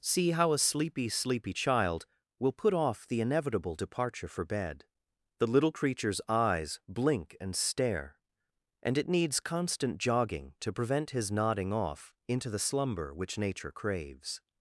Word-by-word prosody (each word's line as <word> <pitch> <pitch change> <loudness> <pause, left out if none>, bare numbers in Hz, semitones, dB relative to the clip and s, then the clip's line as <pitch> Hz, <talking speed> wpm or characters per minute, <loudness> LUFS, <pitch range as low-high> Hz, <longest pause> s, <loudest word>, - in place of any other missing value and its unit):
See 175 -1 +4
how 170 -1 +5
a 150 - +4
sleepy 145 -4 +3
sleepy 115 -4 0
child 100 -9 +2 0.3
will 135 +1 +2
put 215 - +3
off 150 - +1
the 120 -2 -1
inevitable 125 - 0
departure 120 +8 -4
for - - -5
bed. 90 -10 -5 0.5
The 115 - +4
little 140 +7 +5
creature's 125 -10 -1
eyes 110 -9 +2
blink 125 +6 0
and 95 -1 -6
stare, 90 - +1 0.6
and 120 +2 +1
it 150 - -2
needs 170 -6 +4
constant 170 -7 -1
jogging 105 - 0
to - - -3
prevent 135 +3 -1
his 105 -4 0
nodding 105 -2 +1
off 100 -10 -3
into 125 0 -2
the 105 - 0
slumber 135 - 0
which 95 +7 -6
nature 100 -2 -3
craves. 80 - -5
115 Hz, 150 wpm, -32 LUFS, 95-140 Hz, 0.6 s, how